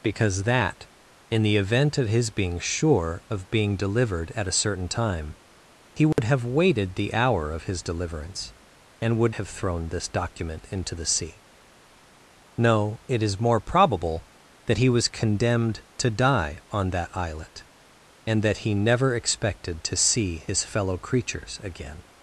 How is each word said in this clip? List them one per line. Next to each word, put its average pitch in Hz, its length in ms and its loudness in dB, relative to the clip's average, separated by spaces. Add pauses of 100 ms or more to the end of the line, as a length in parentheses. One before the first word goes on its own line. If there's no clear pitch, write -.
"Because 101 400 0
that, 120 440 0 (420)
in 110 140 2
the 104 140 4
event 120 400 2
of 123 120 0
his 113 200 2
being 90 300 -2
sure 87 720 2
of 98 220 -6
being 104 260 2
delivered 98 540 -2
at 104 160 -4
a 90 100 0
certain 92 320 -2
time, 85 480 -4 (580)
he 151 100 4
would 156 180 2
have 120 220 0
waited 120 500 2
the 101 180 -2
hour 107 380 2
of 82 120 -6
his 92 200 -4
deliverance 85 680 -6 (480)
and 113 180 2
would 113 160 2
have 101 140 -8
thrown 85 420 -4
this 85 180 -4
document 87 600 -6
into 95 240 -6
the 82 120 -8
sea. - 360 -4 (1120)
No, 110 520 2
it 120 140 0
is 101 180 0
more 117 200 4
probable 101 640 2 (420)
that 110 120 2
he 127 100 6
was 120 200 4
condemned 117 760 2 (160)
to 127 120 0
die 107 500 0 (100)
on 95 200 0
that 87 260 -4
islet, 80 480 -8 (640)
and 110 160 2
that 104 160 2
he 107 160 0
never 120 420 4
expected - 680 -4
to - 120 -4
see 92 420 0
his - 260 -4
fellow 95 320 -2
creatures - 680 -4
again!" 80 420 -12 (180)